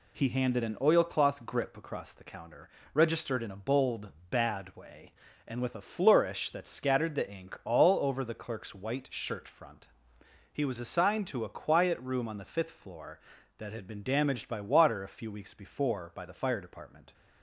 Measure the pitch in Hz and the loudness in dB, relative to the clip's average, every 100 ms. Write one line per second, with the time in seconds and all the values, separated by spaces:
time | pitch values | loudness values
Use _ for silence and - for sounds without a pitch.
0 | _ - 135 120 131 123 113 107 143 170 | _ 0 0 2 2 2 0 2 4 6
1 | 170 - 143 - 117 123 101 - - 98 | 4 4 2 2 -2 -2 -2 -10 -10 -8
2 | 85 - - 113 - 71 - - - 143 | -8 -16 -14 -14 -14 -16 -20 -20 -4 2
3 | 165 160 - 127 113 98 117 143 131 113 | 4 2 -2 -2 -2 -6 2 2 2 -2
4 | 104 - - 123 117 101 92 - - 76 | -8 -16 -4 0 0 -2 -8 -16 -18 -18
5 | - _ - - - 120 123 104 - - | -20 _ -20 -20 -8 -4 -4 -4 -12 4
6 | 202 180 95 101 - 107 - - 139 135 | 6 8 4 -4 -6 -8 -8 -2 2 2
7 | 160 139 107 98 92 - 110 123 165 190 | 2 -2 -4 -6 -12 -12 0 6 6 6
8 | 139 131 117 113 - 110 - 98 104 135 | 0 -2 -4 -6 -6 -8 -8 -10 -6 -6
9 | - - - 98 - - 71 76 - _ | -6 -8 -6 -6 -8 -18 -20 -20 -20 _
10 | _ _ - - _ - 143 117 120 - | _ _ -20 -20 _ -2 -2 -2 -2 2
11 | 185 214 196 123 110 - - 160 180 170 | 2 2 -2 -4 -4 -4 2 4 4 0
12 | 127 127 117 104 95 - 160 - 98 85 | -2 -2 -2 -6 -4 -2 -2 -8 -14 -12
13 | 76 78 - - _ _ 107 107 95 104 | -12 -14 -20 -20 _ _ -10 -10 -8 -8
14 | 101 139 147 123 - 110 101 147 156 104 | 0 2 2 0 -4 -6 2 6 6 4
15 | 98 - 110 104 101 - 98 - 139 101 | -6 -8 -8 -8 -10 -14 -14 -2 0 0
16 | 85 - 87 - 131 110 90 - 73 76 | -4 -10 -10 -4 -2 -2 -6 -14 -16 -18
17 | - _ _ _ | -20 _ _ _